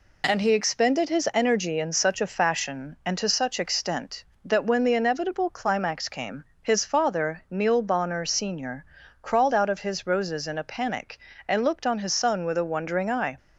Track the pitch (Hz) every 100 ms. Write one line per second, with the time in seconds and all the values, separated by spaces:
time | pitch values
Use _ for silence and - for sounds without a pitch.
0 | _ _ - 202 220 220 - - 233 269
1 | 320 330 - 226 240 226 180 160 160 160
2 | 180 190 196 - 170 165 - 135 139 160
3 | 180 180 214 - 254 - 170 - - 151
4 | - - - _ - 214 196 240 247 233
5 | 233 254 349 370 359 - 214 196 185 160
6 | - - 117 139 - _ - 220 - 285
7 | 320 175 156 160 _ 190 214 240 202 180
8 | 175 170 165 - 202 170 131 131 - -
9 | - _ - 226 269 226 202 190 202 190
10 | - 185 185 156 151 156 156 - 247 165
11 | - - - - - 208 254 330 247 226
12 | 196 - 240 202 170 165 170 160 165 180
13 | 196 247 175 131 _